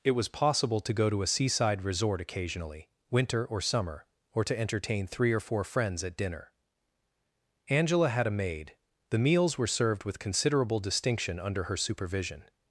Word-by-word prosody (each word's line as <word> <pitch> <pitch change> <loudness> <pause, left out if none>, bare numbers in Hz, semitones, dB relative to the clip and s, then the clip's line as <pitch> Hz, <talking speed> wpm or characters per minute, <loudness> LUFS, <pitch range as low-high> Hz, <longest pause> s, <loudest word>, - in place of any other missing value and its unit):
It 135 - +5
was 120 -6 +1
possible 140 -5 +2
to 110 +3 -3
go 110 -1 +3
to 105 -2 -1
a 95 - -2
seaside 110 -2 +2
resort 95 0 0
occasionally, 85 -4 -7 0.2
winter 120 -2 +2
or 110 -5 -5
summer, 90 -11 -1 0.3
or 110 - +2
to 105 - -2
entertain 105 -2 -2
three 120 +6 +1
or 110 - +2
four 105 0 -3
friends 95 -5 -1
at 90 -1 -7
dinner. 90 -6 -6 1.2
Angela 165 +3 +4
had 120 0 +1
a 110 - 0
maid. 90 -7 -5 0.4
The 110 - +2
meals 165 +4 +4
were 120 -3 0
served 110 0 +1
with 100 -2 -6
considerable 115 +3 +2
distinction 100 -1 -1
under 100 +1 -3
her - - -4
supervision. 95 -1 -3
105 Hz, 170 wpm, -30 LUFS, 95-120 Hz, 1.2 s, It